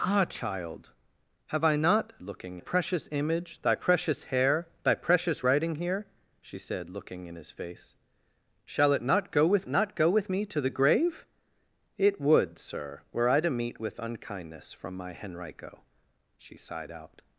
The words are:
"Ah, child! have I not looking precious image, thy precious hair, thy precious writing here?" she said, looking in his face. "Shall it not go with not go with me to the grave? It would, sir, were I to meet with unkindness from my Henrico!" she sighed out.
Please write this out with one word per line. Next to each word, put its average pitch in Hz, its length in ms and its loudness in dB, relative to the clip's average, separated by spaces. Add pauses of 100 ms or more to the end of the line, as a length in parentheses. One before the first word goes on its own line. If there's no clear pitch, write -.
"Ah, 196 220 2
child! 90 640 -6 (600)
have 151 140 0
I 156 120 4
not 170 460 2
looking 90 380 -8
precious 175 540 -2
image, 156 520 -2
thy 113 120 4
precious - 500 2
hair, 135 440 2 (160)
thy 123 100 4
precious 170 500 0
writing 147 340 2
here?" 180 320 -2 (340)
she - 180 -12
said, 90 300 -4
looking 90 380 -8
in 85 100 -10
his 78 140 -12
face. - 440 -12 (720)
"Shall 147 260 2
it 143 100 2
not 156 300 0
go 151 160 4
with 190 220 2
not 160 280 0
go 160 160 4
with 202 200 0
me 196 160 0
to 156 140 -4
the 127 100 0
grave? 170 560 2 (720)
It 196 200 4
would, 131 400 4
sir, 73 440 -10 (100)
were 120 160 2
I 143 140 4
to 165 80 -2
meet 120 280 -4
with 110 200 -6
unkindness 95 760 -8
from 92 240 -10
my 90 160 -8
Henrico!" 87 720 -12 (560)
she - 180 -18
sighed 80 340 -10
out. 80 300 -14 (180)